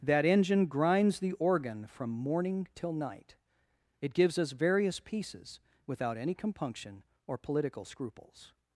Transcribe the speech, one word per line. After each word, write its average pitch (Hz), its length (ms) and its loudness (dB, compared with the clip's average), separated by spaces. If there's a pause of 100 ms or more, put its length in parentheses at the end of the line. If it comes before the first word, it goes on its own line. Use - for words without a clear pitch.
That 147 220 4
engine 196 400 6
grinds 175 540 2
the 185 140 -2
organ 131 520 0
from 117 240 -8
morning 175 640 -2
till 170 180 -6
night; 147 440 -8 (640)
it 139 140 -6
gives 175 240 4
us 151 120 0
various 180 480 2
pieces - 600 -10 (260)
without 120 320 -4
any 139 160 -2
compunction 117 720 -6 (240)
or 127 100 -6
political 143 480 -4
scruples. - 680 -14 (240)